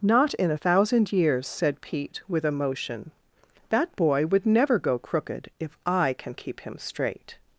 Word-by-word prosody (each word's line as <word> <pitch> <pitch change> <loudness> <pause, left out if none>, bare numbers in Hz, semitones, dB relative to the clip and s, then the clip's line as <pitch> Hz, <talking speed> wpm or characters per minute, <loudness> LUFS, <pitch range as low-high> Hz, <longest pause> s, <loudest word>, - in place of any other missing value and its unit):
"Not 240 +8 +5
in 180 - +1
a 155 - 0
thousand 200 +6 +3
years," 155 -9 +2
said 150 -4 -1
Pete 145 -2 -7
with 165 -4 -1
emotion. 140 -3 -3 0.6
"That 340 +1 +1
boy 150 -3 +2
would 195 +5 +2
never 235 +2 +4
go 125 - 0
crooked 155 +5 -5
if 160 -2 -8
I 175 -6 +2
can 125 -1 -11
keep - - -10
him - - -11
straight. - - -6
165 Hz, 165 wpm, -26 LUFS, 145-200 Hz, 0.6 s, Not